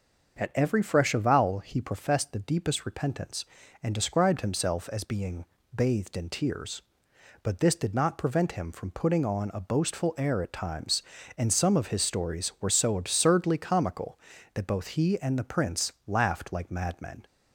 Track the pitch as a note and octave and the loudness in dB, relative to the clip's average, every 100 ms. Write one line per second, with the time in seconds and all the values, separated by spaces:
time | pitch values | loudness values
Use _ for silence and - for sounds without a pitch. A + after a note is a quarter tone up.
0 | _ _ _ - - - D3 A3 G3+ D3+ | _ _ _ -8 -4 0 2 2 4 4
1 | C3+ B2 A2 C#3 G2 G2 - - - G2 | 4 2 6 6 4 -2 -4 -6 -4 -6
2 | - D3 - G#2+ - E3 D#3 C#3+ - - | 0 0 0 -6 -2 -2 0 -4 -6 -4
3 | D3 - G2+ - - - - - A#2 G#2+ | -4 -4 -8 -10 -12 -20 -20 -8 -4 -2
4 | - E3 F#3 D#3+ G#2+ F#2 F#2 E2+ - A2 | 0 4 4 4 -2 0 0 -2 -4 -8
5 | - G#2+ F#2+ F2 E2 _ _ A#2 B2+ A2+ | -4 -4 -4 -6 -10 _ _ 0 2 2
6 | F#2+ F#2+ E2+ - D3 - - - _ _ | -2 -8 -8 -2 -2 -2 -8 -12 _ _
7 | _ _ - - - F#2+ E3 - A2+ A2+ | _ _ -20 -6 -4 2 2 2 -2 0
8 | D#3 - C#3 D3+ F3 - E2 - F#2+ - | 0 0 -2 0 0 -2 -8 -8 -10 -2
9 | E3 E3+ B2 G2+ G2+ G#2 F#2 B2+ D#3+ - | 0 2 0 0 -2 -6 -2 0 0 -2
10 | E3+ D3 C#3+ A2+ E2+ - F#2 D#2 - - | -4 0 -2 0 -2 -4 -6 -6 -4 -4
11 | - - - - A#2 - F3+ F#3+ A2+ G#2 | -6 -20 -16 -2 0 2 4 4 2 -2
12 | - G2 F2 E2 - - - - A#2+ G2 | -2 -2 -2 -4 -6 -4 0 2 2 0
13 | F2+ - E3 F3+ E3+ D#3+ - F#3 C3+ - | -2 4 6 6 2 -2 0 0 0 -4
14 | - - - - - - G2 G2 - - | -10 -10 -20 -20 -8 -6 -2 -2 -2 0
15 | E3 G3+ C3 C3 - - A#2 E2+ - _ | 2 2 0 -2 0 0 0 -2 -4 _
16 | - G#2 A2 E2+ - F2 F2 F2+ F2+ - | -2 2 2 0 -6 -6 -4 -4 -4 -6
17 | - - - _ _ | -12 -14 -18 _ _